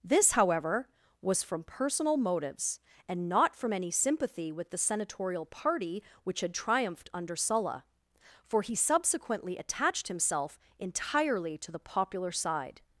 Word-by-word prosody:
This, 375 +9 +8
however, 190 +3 +3 0.3
was 190 0 +2
from 165 -2 -6
personal 285 - 0
motives, 175 - -1 0.3
and 175 -1 -4
not 285 - +5
from 245 -4 -3
any 185 -3 -3
sympathy 255 - +1
with 170 +2 -9
the 180 - -7
Senatorial 190 -4 -1
party 210 - -2 0.2
which 185 0 -3
had 175 -1 -3
triumphed 225 -2 0
under 175 -1 -6
Sulla; 220 +7 0 0.6
for 220 -2 +1
he 230 - -6
subsequently 235 - +2
attached 335 +7 0
himself 155 -5 0 0.2
entirely 200 - 0
to 170 - -10
the 170 - -8
popular 185 +1 -3
side. 160 -5 -3
190 Hz, 140 wpm, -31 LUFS, 170-250 Hz, 0.6 s, This